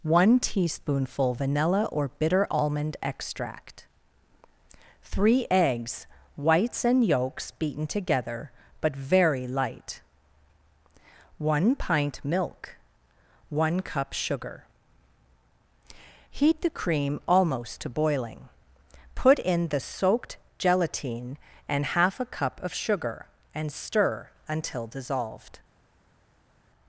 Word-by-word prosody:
One 180 +10 +6
teaspoonful 140 - 0
vanilla 150 - +1
or 145 -2 -1
bitter 175 +9 +1
almond 150 0 0
extract. - - -7 1.2
Three 230 +6 +3
eggs, 130 -11 +1 0.3
whites 160 +12 +2
and 245 0 +5
yolks 130 -8 0
beaten 155 -1 -4
together, 145 - -2 0.3
but 155 -3 0
very 140 -1 +3
light. 130 +1 -4 1.4
One 155 - +3
pint 145 - -1
milk. 175 +6 -3 0.7
One 160 +4 +1
cup 140 -7 -4
sugar. - - -4 1.6
Heat 315 +2 +3
the 340 - +1
cream 145 - -1
almost 165 -10 +2
to - - -5
boiling; 140 -4 -2 0.7
put 270 +3 +6
in 170 -2 +1
the 145 -3 -1
soaked 195 - 0 0.2
gelatine 145 -9 0 0.3
and 145 0 0
half 180 - +2
a - - 0
cup 140 - -4
of 180 - -4
sugar, 170 - -2 0.3
and 155 -1 -5
stir 210 +5 0 0.2
until 155 -7 -4
dissolved. 125 -1 -6
155 Hz, 100 wpm, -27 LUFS, 135-185 Hz, 1.6 s, One